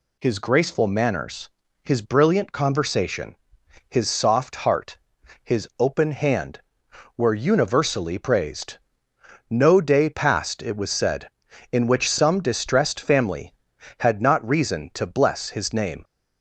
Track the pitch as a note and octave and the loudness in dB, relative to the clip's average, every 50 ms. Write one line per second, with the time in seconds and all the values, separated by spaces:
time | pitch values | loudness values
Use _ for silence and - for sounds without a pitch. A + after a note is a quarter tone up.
0 | _ _ _ _ - C3 G#2+ G2 - A2 B2 D#3 F3 - - - A2+ G2 G2 G#2+ | _ _ _ _ -2 -2 -2 -2 -2 2 2 2 2 0 -2 -2 -2 0 0 0
1 | A#2 A#2+ G2 D#2 A#1+ A#1 - - - - _ _ _ _ _ _ _ - C#3+ A#2 | 0 -2 -2 -4 -8 -10 -12 -16 -16 -18 _ _ _ _ _ _ _ -2 -2 -2
2 | G#2 _ A#2 C3+ D3+ D#3+ F3 G3 - - - - C#3+ C#3 C3+ D3 C#3 - - A2+ | -2 _ 4 4 4 4 4 0 -2 -4 -6 -2 -2 0 0 0 -2 -2 -2 -2
3 | F#2 E2 - - C2+ G#1 - _ _ _ _ _ _ _ - - _ _ - B2 | -2 -2 -6 -10 -10 -12 -16 _ _ _ _ _ _ _ -20 -20 _ _ -2 0
4 | G#2+ - - - - A2 A2 B2 C3+ - - - - B2 F#2+ D2 - - - _ | 0 0 -4 0 2 2 2 2 0 -4 -14 -4 0 0 0 0 -4 -10 -20 _
5 | _ _ _ _ _ - - _ _ - B2+ A2 F2 - _ - A#2+ C#3 - - | _ _ _ _ _ -20 -20 _ _ -2 -2 -2 -2 -8 _ 0 0 0 2 0
6 | D#3 D#3 C#3+ - C#3+ D3 B2+ G2 D2 C2 A#1 - _ _ _ _ _ _ - - | 0 0 0 -2 0 0 0 0 -2 -6 -12 -18 _ _ _ _ _ _ -20 -20
7 | - _ _ - A#2 A#2 A2 G#2+ A#2+ F3 A3+ F#3 A#2+ F2+ A#2 C#3+ D#3+ - - G#2+ | -20 _ _ 0 2 2 2 0 0 0 2 2 2 2 2 0 0 0 -4 -4
8 | F2 E2 F2 - - - B2 G2+ D#2+ D2 C#2+ - - - - _ _ _ _ _ | -4 -4 -6 -6 0 0 0 2 0 -2 -8 -12 -14 -14 -16 _ _ _ _ _
9 | _ _ _ _ _ - - - _ _ A2+ A#2+ C3+ D#3 F3+ G3 D#3+ C#3 C#3+ C#3+ | _ _ _ _ _ -20 -20 -20 _ _ 0 4 6 6 6 4 4 4 2 2
10 | D#3 D#3 - - - C#3+ G#2+ D#2+ - - - - - A#2 G#2+ G#2 G2+ F#2+ - - | 2 0 -2 -2 0 0 0 0 -2 -6 -12 -8 -8 -8 -6 -6 -6 -6 -4 -2
11 | A2+ F#2 D2 C#2+ - - _ _ _ _ - - - _ - B2 A#2+ A#2 B2+ A#2+ | -2 -2 -2 -4 -10 -16 _ _ _ _ -20 -20 -12 _ -2 0 2 2 2 0
12 | - - - - D3+ D3+ F3+ G3 E3+ B2+ A2 - - - B2+ C3 D3+ - - - | 0 -2 0 2 2 2 2 0 -2 -2 -4 -4 -4 0 2 2 2 0 -6 -8
13 | - - D3 C3+ B2+ G2 E2+ C#2+ - - _ _ _ _ _ _ - - - _ | 0 2 2 2 2 0 -4 -6 -10 -14 _ _ _ _ _ _ -20 -20 -8 _
14 | - A#2+ A2 G2+ A2 C3+ D#3 - A2+ A2 C#3 E3 C#3 - F#2+ D#2 D2 C#2+ _ - | 2 2 2 4 2 2 2 2 0 0 0 0 0 0 -2 -6 -6 -10 _ -6
15 | A2 F2+ - B2+ C3+ G2 - - - - - A2+ F#2+ - - A2 G#2 F2+ D2 - | -6 -4 0 2 2 2 2 -4 -10 -8 -8 -6 -6 -4 -2 -2 -2 -4 -6 -10
16 | - _ _ _ _ _ _ _ | -16 _ _ _ _ _ _ _